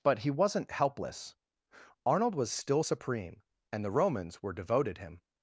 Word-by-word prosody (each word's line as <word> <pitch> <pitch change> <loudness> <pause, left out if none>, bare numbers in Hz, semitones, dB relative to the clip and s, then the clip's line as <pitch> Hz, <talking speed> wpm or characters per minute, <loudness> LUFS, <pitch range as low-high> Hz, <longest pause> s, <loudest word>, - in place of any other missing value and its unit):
But 140 -6 +5
he 145 +6 0
wasn't 200 +7 +2
helpless. 140 -1 -2 0.7
Arnold 240 +1 +4
was - - 0
still 145 +2 +2
supreme, 115 - -3 0.3
and 105 -1 -4
the 100 - -2
Romans 90 -3 +1
were - - -4
devoted - - 0
him. 85 +1 -14
140 Hz, 155 wpm, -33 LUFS, 100-155 Hz, 0.7 s, But